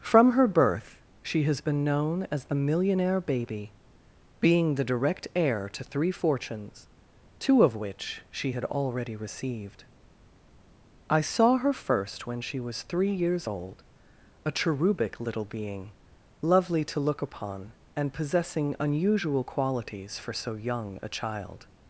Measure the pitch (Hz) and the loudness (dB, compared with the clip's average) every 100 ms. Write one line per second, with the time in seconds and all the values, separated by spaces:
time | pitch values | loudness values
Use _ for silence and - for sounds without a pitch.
0 | - 226 247 247 247 170 120 92 - - | 8 8 8 6 4 6 4 2 -6 -20
1 | - - - 160 147 139 - 147 147 147 | -20 -16 -4 0 0 0 0 0 2 0
2 | 151 175 185 143 - 143 139 165 190 185 | 0 -2 -4 -6 -2 0 2 2 2 2
3 | 180 190 175 127 117 107 101 - - - | 2 0 0 -2 -2 -6 -8 -16 -20 -20
4 | - - - - 165 170 165 139 123 123 | -20 -20 -20 2 4 6 4 0 0 2
5 | 139 - - 180 156 110 101 - - 139 | 0 -2 -4 0 2 0 -2 -8 -6 -2
6 | 170 - 160 135 - 110 104 - - - | -2 0 0 0 -4 -10 -10 -16 -20 -20
7 | - - - - - 269 156 107 104 - | -20 -20 -20 -4 4 6 6 4 -8 -8
8 | - - - - 135 120 - 139 135 123 | -12 -12 -12 -6 -4 -2 -2 -2 -2 -4
9 | 120 107 107 - 131 117 101 - - - | -6 -8 -8 -6 -6 -6 -10 -14 -20 -20
10 | - - - - - - - - - - | -20 -20 -20 -20 -20 -20 -20 -20 -20 -20
11 | - 156 151 - 226 254 269 269 - 117 | 0 0 2 4 4 6 2 -2 0 0
12 | 98 - - 120 - 131 120 117 - 170 | 0 -8 -8 -8 -6 -6 -6 -8 -6 -2
13 | 196 196 175 175 - 98 92 - - - | 0 0 -2 -2 -4 -6 -8 -14 -20 -20
14 | - - - _ 156 - 175 139 180 190 | -20 -20 -20 _ -6 -2 -2 2 2 2
15 | 107 - 113 110 107 110 104 98 95 - | -2 -2 -6 -4 -6 -6 -6 -8 -12 -18
16 | - - - _ 160 185 170 165 151 151 | -20 -20 -20 _ 4 4 4 -2 0 0
17 | 143 143 143 - 101 98 110 - - - | 0 -2 -6 -6 -8 -8 -12 -18 -10 -4
18 | 143 - 151 175 170 156 147 - 147 147 | -4 -4 0 0 0 -2 -2 -2 -2 2
19 | 190 214 165 139 123 - 135 131 110 101 | 2 2 2 -2 -2 -2 0 -2 -4 -10
20 | 98 - - 113 - 110 113 120 104 95 | -10 -10 -8 -8 -6 -6 -4 -4 -6 -8
21 | 110 - 113 107 90 80 - - | -10 -6 -6 -6 -10 -14 -20 -20